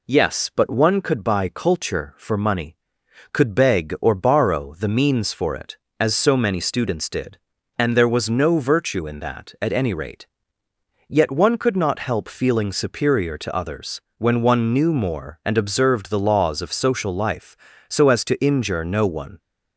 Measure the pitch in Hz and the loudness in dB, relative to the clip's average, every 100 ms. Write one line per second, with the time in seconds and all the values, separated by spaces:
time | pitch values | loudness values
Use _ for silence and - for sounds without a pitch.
0 | - 139 87 - - - - 113 160 196 | 2 2 2 -2 -4 0 0 2 2 2
1 | - 135 95 104 92 - 170 180 - 87 | -2 -4 0 0 -2 -2 -2 0 -2 -4
2 | 71 _ - 104 104 92 76 _ _ _ | -6 _ -4 -2 0 -2 -6 _ _ _
3 | _ - - - 127 95 135 98 80 78 | _ -20 -8 0 2 4 4 2 -2 0
4 | 113 95 123 147 113 78 71 80 101 110 | 0 2 2 4 2 0 -4 -6 -2 0
5 | 143 127 101 - 85 67 - - _ _ | 0 0 -2 -4 -6 -6 -12 -20 _ _
6 | 113 - - 135 110 92 - 123 107 80 | -2 2 2 2 0 -2 -4 -4 -4 -4
7 | - 80 73 - _ _ _ - 120 120 | -6 -8 -10 -18 _ _ _ -4 2 4
8 | 120 120 107 120 151 165 127 165 - 98 | 4 2 0 2 2 2 2 0 0 -6
9 | 76 76 73 - - - 107 101 131 82 | -6 -8 -10 -10 -16 -6 -2 0 0 -2
10 | 65 - - _ _ _ _ _ _ _ | -6 -10 -20 _ _ _ _ _ _ _
11 | _ 143 151 135 208 233 240 185 156 - | _ 0 2 4 2 2 0 0 -2 -2
12 | - 113 - - 127 113 104 - 95 - | -2 -2 -4 -2 0 2 -2 -4 -6 -2
13 | 147 131 85 76 - 92 80 71 - - | 0 2 -2 -6 -6 -4 -6 -10 -12 -14
14 | _ _ 113 120 117 120 113 123 165 151 | _ _ 0 2 4 2 2 2 2 0
15 | 95 78 67 80 - 110 101 113 131 120 | -2 -4 -10 -8 -2 0 0 2 2 2
16 | 92 104 101 104 85 76 85 - 131 127 | -2 -2 2 2 2 -2 -8 -2 0 0
17 | 104 90 107 92 - _ - - _ - | -4 -2 -4 -4 -12 _ -20 -20 _ 2
18 | 143 117 - 127 139 143 104 87 82 104 | 4 4 0 0 2 2 0 -2 -2 0
19 | 104 78 71 - _ _ _ | 0 -2 -10 -16 _ _ _